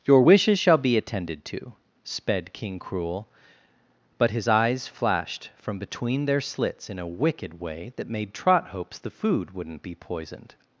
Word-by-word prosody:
"Your 135 Hz, -2 st, +9 dB
wishes 195 Hz, +6 st, +8 dB
shall 175 Hz, -3 st, +7 dB
be 130 Hz, -5 st, +2 dB
attended 85 Hz, -9 st, -3 dB
to," -, -, -9 dB, 0.3 s
sped -, -, -3 dB
King 95 Hz, -3 st, -7 dB
Krewl, 90 Hz, +3 st, -5 dB, 0.9 s
but -, -, +4 dB
his 115 Hz, +1 st, -3 dB
eyes 115 Hz, +3 st, +3 dB
flashed -, -, -2 dB
from 100 Hz, -2 st, -6 dB
between 125 Hz, +7 st, -3 dB
their 140 Hz, 0 st, +3 dB
slits 140 Hz, -4 st, -4 dB
in 95 Hz, -, -8 dB
a 90 Hz, -, -6 dB
wicked 85 Hz, -, -2 dB
way 85 Hz, +8 st, -8 dB
that -, -, -7 dB
made 105 Hz, -2 st, -5 dB
Trot 185 Hz, -1 st, +4 dB
hopes 95 Hz, -3 st, -9 dB
the -, -, -8 dB
food 95 Hz, -, -1 dB
wouldn't 80 Hz, -4 st, -9 dB
be 90 Hz, -2 st, -9 dB
poisoned. 80 Hz, -2 st, -10 dB
105 Hz, 165 wpm, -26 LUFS, 90-130 Hz, 0.9 s, Your